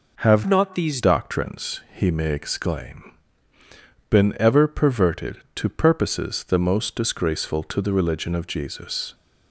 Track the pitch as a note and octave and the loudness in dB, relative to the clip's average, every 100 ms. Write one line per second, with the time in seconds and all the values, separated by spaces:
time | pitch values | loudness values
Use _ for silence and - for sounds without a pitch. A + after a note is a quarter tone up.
0 | _ - A2+ G#2+ G#2 F#3+ G3 - D#3+ C3+ | _ -2 4 4 4 2 2 -2 -4 0
1 | F#2+ D2+ - - - - - - - - | 2 2 0 -6 -6 -8 -12 -12 -16 -2
2 | F#2+ D#2+ D#2 D2 - - F#2 D2+ B1 C#2+ | 0 0 -2 -4 -6 -6 -4 -4 -8 -16
3 | - _ _ _ _ _ _ - - _ | -20 _ _ _ _ _ _ -20 -20 _
4 | _ G#2 G2+ - A2 C#3 D3+ - D3 A#2+ | _ 4 4 4 4 4 2 2 0 4
5 | F2+ D#2 B1 - _ - D#3+ - D#3+ D#3+ | 0 0 -8 -10 _ -6 -4 2 2 2
6 | - - - - - F2+ F2+ G2+ - - | -2 -2 -6 -8 0 0 2 0 -2 -4
7 | A2+ - E2 D#2 - D#2 D#2 - G2+ G2 | -4 -2 -2 -2 -4 -6 -4 -4 0 0
8 | E2+ D#2+ - F2 E2 E2 C#2+ - - - | 0 -2 -2 -4 -4 -6 -8 -10 -10 -10
9 | - _ _ _ _ | -10 _ _ _ _